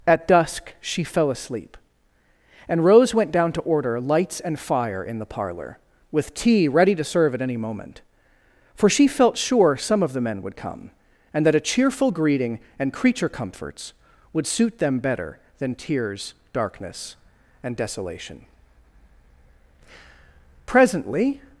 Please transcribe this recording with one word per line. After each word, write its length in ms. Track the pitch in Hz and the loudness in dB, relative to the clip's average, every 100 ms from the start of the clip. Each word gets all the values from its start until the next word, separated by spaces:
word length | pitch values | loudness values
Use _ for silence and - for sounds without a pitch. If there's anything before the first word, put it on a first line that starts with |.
| - | 4
At 200 | 160 - | 2 4
dusk 460 | 175 160 - - - | 4 4 -6 -14 -14
she 220 | - - | -8 -6
fell 260 | 151 175 147 | -4 0 0
asleep, 480 | 123 - 117 - - _ _ _ _ _ _ _ - - | -2 -6 -10 -10 -20 _ _ _ _ _ _ _ -20 -4
and 180 | 165 | 2
Rose 280 | 165 220 254 | 8 8 8
went 180 | 220 202 | 2 0
down 200 | 175 170 | 0 0
to 80 | 160 | -2
order 380 | 160 151 127 117 | -2 -2 -2 -4
lights 400 | 127 156 190 - | 0 0 0 -6
and 200 | 175 151 | -8 -8
fire 440 | - 139 117 95 | -2 -2 -2 -6
in 160 | 90 113 | -8 -8
the 60 | |
parlor, 520 | 107 113 98 87 65 - _ _ _ | -8 -6 -6 -8 -12 -16 _ _ _
with 220 | 151 139 | -4 -4
tea 340 | - 240 220 151 | -2 2 4 4
ready 280 | 143 185 | 4 4
to 80 | 180 | 2
serve 320 | 143 180 156 | -2 0 0
at 60 | 123 | 0
any 160 | 127 120 | -4 -4
moment, 440 | 110 107 - - _ _ _ _ _ _ _ | -6 -8 -14 -20 _ _ _ _ _ _ _
for 160 | - 202 | 0 2
she 180 | - 285 | 4 2
felt 300 | - 240 - | 6 2 2
sure 400 | - 247 170 131 | 0 4 4 2
some 240 | - 214 | -2 0
of 120 | 160 | 0
the 80 | 127 | -2
men 200 | 117 98 | -4 -4
would 160 | 95 - | -10 -10
come 340 | 98 - - _ _ _ _ | -12 -12 -18 _ _ _ _
and 120 | 151 | 2
that 100 | 156 | 2
a 60 | 151 | 2
cheerful 500 | - - 269 254 262 | 0 0 0 2 -2
greeting 480 | 160 156 139 120 113 - - | 2 0 2 0 -4 -12 -6
and 140 | 139 | -6
creature 380 | - 254 - 165 | 0 0 2 -4
comforts 640 | - 101 - 71 - - _ _ _ _ | -4 -10 -10 -14 -14 -18 _ _ _ _
would 120 | 156 | -6
suit 340 | 147 - 226 - | -4 0 0 0
them 200 | 151 127 | -2 0
better 400 | 131 117 80 - _ _ | -2 -4 -6 -14 _ _
than 140 | 131 | -8
tears, 600 | 120 - 139 110 98 - - _ | -8 -4 -4 -2 -8 -12 -18 _
darkness, 640 | 131 104 - 90 - - - _ _ _ _ | -4 -4 -6 -14 -14 -16 -18 _ _ _ _
and 140 | 127 120 | -10 -6
desolation. 640 | 110 - 92 85 - 76 - _ _ _ _ _ _ _ _ _ _ _ _ _ - - - - - _ _ - | -6 -6 -8 -10 -14 -18 -20 _ _ _ _ _ _ _ _ _ _ _ _ _ -20 -20 -20 -20 -20 _ _ -20
Presently 760 | - 247 262 175 - 139 262 277 - _ | 0 4 4 2 -4 -2 -2 -4 -14 _